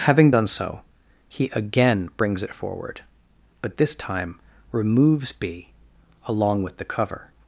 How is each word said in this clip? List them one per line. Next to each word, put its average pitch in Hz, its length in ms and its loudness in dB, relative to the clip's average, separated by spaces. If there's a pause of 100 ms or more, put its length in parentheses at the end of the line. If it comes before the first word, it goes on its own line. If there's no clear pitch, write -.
Having 151 260 6
done 113 180 4
so, - 360 -6 (440)
he - 280 -4
again 110 640 2
brings 101 280 0
it - 100 -12
forward, 90 460 -10 (640)
but 101 160 -6
this 151 180 2
time 90 400 -8 (340)
removes 127 640 2
b 87 380 -10 (540)
along 104 380 0
with 87 140 -8
the - 80 -10
cover. - 460 -6 (160)